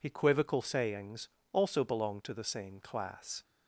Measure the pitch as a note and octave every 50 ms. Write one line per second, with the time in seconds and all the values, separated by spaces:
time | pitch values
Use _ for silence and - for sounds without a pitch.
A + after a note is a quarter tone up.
0 | - C#3+ - - - D3 C#3 C#3 D3 - - C3 - - - C3+ A#2+ A2 G2+ G2+
1 | G2 G2+ A2 A2 - - _ _ _ _ - F#3+ G3 F#3+ - D#3 B2+ - A#2 A2+
2 | A2 G#2 G2+ G2+ - - A#2+ A#2 G#2+ - - A2+ G2 F#2+ G2 F#2+ - - - A2+
3 | G2 F#2 F#2+ - - - - - - _ _ _ _